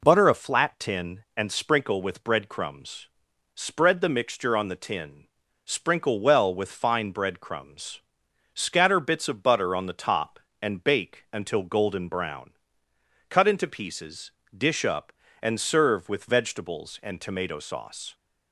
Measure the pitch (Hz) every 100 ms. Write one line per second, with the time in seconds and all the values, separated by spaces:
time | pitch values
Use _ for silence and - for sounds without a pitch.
0 | 151 185 190 117 - 127 147 _ - 95
1 | 87 95 _ - 107 - - 147 - 98
2 | 95 - - 110 98 - 80 69 69 -
3 | - _ _ _ _ - - - 170 185
4 | 180 123 120 - 127 110 101 90 - 98
5 | 76 73 _ _ _ _ - - - 170
6 | 147 107 120 143 95 92 95 - 120 117
7 | 104 98 95 87 - 76 69 71 - -
8 | _ _ _ _ _ - - 175 185 190
9 | 143 160 - 110 127 117 90 92 92 -
10 | - 90 76 - _ _ 104 98 143 139
11 | 85 - _ 107 101 107 90 107 104 95
12 | 87 90 82 69 64 _ _ _ _ _
13 | _ _ _ 180 196 202 165 - 95 -
14 | 78 82 - _ _ 98 143 156 113 76
15 | - _ _ _ 113 113 - 160 147 101
16 | - 101 - 123 117 - 87 78 78 -
17 | 101 95 - 95 92 78 - 62 53 -
18 | - - _ _ _